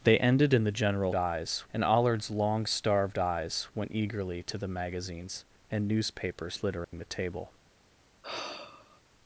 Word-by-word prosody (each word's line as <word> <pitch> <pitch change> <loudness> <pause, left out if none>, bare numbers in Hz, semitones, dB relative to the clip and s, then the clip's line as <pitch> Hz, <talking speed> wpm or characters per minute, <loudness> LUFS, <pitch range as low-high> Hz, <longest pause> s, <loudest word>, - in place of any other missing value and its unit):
They 110 -1 +9
ended 130 +4 +6
in 125 -4 +7
the 105 - +2
general 100 -4 +1
eyes, 90 -2 0
and - - 0
Allard's 115 -3 +4
long 105 +1 +1
starved 100 -2 +2
eyes 90 -2 0
went - - -4
eagerly 100 -5 -3
to 110 - -4
the 100 -1 -5
magazines 90 0 -6 0.3
and 105 -1 -1
newspapers 110 0 -2
littering 85 -1 -4
the 85 - -10
table. 90 -2 -6
100 Hz, 135 wpm, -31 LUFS, 90-110 Hz, 0.3 s, They